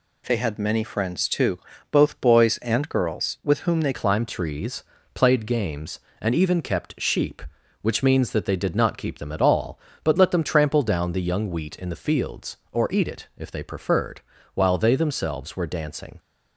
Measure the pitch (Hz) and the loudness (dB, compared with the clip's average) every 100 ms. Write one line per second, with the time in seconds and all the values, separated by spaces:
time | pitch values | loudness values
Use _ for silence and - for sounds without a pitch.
0 | _ _ - 117 120 107 104 110 110 - | _ _ -4 -2 0 -2 0 0 -2 -4
1 | 92 92 - - 123 90 - - _ 147 | -4 -4 -6 0 0 0 -10 -20 _ 4
2 | 147 - 123 117 117 - 120 117 143 107 | 4 4 6 6 6 2 -2 -2 0 -2
3 | 87 - - - - 147 - 165 151 - | -2 -4 -8 -6 -2 0 2 0 0 0
4 | 104 101 117 - 82 73 107 - _ _ | 0 2 0 -4 -4 -4 -6 -8 _ _
5 | _ - 127 127 110 117 92 73 80 - | _ 0 2 2 0 -2 -2 -6 -10 -12
6 | _ _ 120 127 180 175 - 90 - - | _ _ -2 2 2 0 0 -4 -4 -8
7 | - - 87 - - _ _ _ 107 - | -4 -2 -4 -6 -14 _ _ _ -2 2
8 | 135 131 123 110 95 95 95 95 117 - | 2 4 2 0 0 0 0 2 0 0
9 | - - 73 78 135 95 - - - - | -8 -6 -8 2 2 2 -2 -14 -20 -4
10 | - 156 180 175 151 151 147 151 110 87 | 0 4 4 4 2 2 4 2 2 0
11 | 87 90 87 92 107 85 76 - 90 82 | 0 -2 0 -2 -2 -4 -6 -8 -8 -4
12 | - 151 76 57 - - _ 120 113 208 | -2 0 -2 -6 -14 -16 _ -2 0 0
13 | 180 - - - 80 78 76 76 - 151 | -2 -4 -16 -12 -8 -8 -8 -10 -2 -2
14 | 58 52 _ _ _ - 95 90 110 131 | -2 -12 _ _ _ 0 2 4 2 2
15 | 156 - 82 69 73 - 82 85 78 - | 0 -2 -4 -6 -8 -6 -4 -4 -6 -10
16 | - - _ _ _ | -14 -16 _ _ _